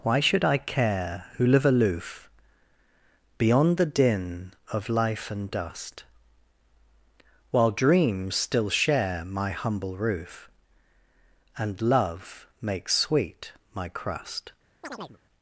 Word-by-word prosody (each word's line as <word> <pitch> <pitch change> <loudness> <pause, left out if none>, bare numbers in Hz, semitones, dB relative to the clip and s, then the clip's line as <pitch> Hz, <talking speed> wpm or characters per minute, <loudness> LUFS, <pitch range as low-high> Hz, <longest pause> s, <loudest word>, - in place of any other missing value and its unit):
Why 115 +4 +2
should 190 +7 +4
I 140 - +4
care, 100 -10 -2
who 125 - +1
live 135 +2 +6
aloof, 115 - +1 1.1
Beyond 140 +10 +4
the 180 - +4
din 95 - 0 0.2
of 105 0 -4
life 115 -1 -1
and 100 -2 -7
dust, - - -8 1.5
While 115 -2 +5
dreams 115 - +2
still 115 -5 +1
share 95 - +1
my 100 +2 -4
humble 95 0 -5
roof, 95 -4 -5 1.1
And 105 -3 -5
love 110 -8 0
makes - - -1
sweet - - 0 0.2
my - - -7
crust? - - -8
110 Hz, 105 wpm, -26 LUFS, 95-130 Hz, 1.5 s, live